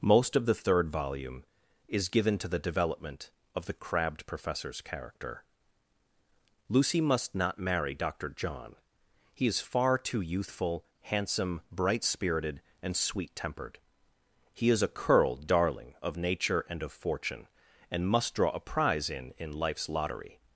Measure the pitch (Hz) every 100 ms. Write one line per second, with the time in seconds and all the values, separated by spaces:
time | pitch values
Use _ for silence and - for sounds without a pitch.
0 | 98 107 - 139 113 107 - 90 82 78
1 | 69 69 65 64 - _ _ _ - 104
2 | 90 117 107 101 90 85 87 82 85 -
3 | 78 67 - _ _ 90 87 - - 85
4 | 80 78 - 80 - 76 71 67 - 73
5 | 60 _ 64 55 _ _ _ _ _ _
6 | _ _ _ _ _ _ - 120 139 170
7 | 156 127 - 95 90 - 92 90 71 71
8 | 82 - 73 - 90 67 57 - _ _
9 | _ _ _ - 127 - - 123 131 131
10 | - 117 82 90 98 - 87 85 _ _
11 | - 104 101 - 92 85 - 87 92 113
12 | - - 92 80 76 71 _ _ 92 92
13 | - 101 85 - 82 - 64 - _ _
14 | _ _ _ _ _ - 117 110 101 -
15 | - 127 71 65 76 87 85 57 57 -
16 | 82 80 87 92 - 90 - 85 73 -
17 | 85 76 - 60 55 _ _ _ - 87
18 | 92 113 - - 85 90 - - 147 78
19 | 71 69 64 - 82 76 80 76 - 78
20 | 73 55 50 - _